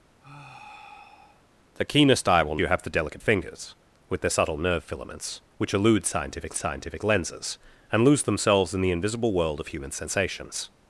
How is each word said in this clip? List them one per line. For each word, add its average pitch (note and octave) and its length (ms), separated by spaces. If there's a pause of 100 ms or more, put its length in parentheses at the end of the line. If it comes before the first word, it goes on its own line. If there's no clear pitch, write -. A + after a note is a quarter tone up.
(1700)
The - 100
keenest C#3 440
eye F2 140
will D2+ 160
you E2 100
have F2 140
the - 80
delicate D#2+ 340
fingers, - 540 (340)
with - 120
their F2+ 100
subtle E2 260
nerve E2+ 280
filaments, - 560 (160)
which - 160
elude A2 320
scientific D#2 500
scientific D2 500
lenses, - 540 (340)
and G#2+ 120
lose C#3+ 200
themselves G2 500
in F#2+ 80
the F#2 100
invisible G#2+ 400
world D#2+ 280
of - 80
human C#2 240
sensations. - 760 (200)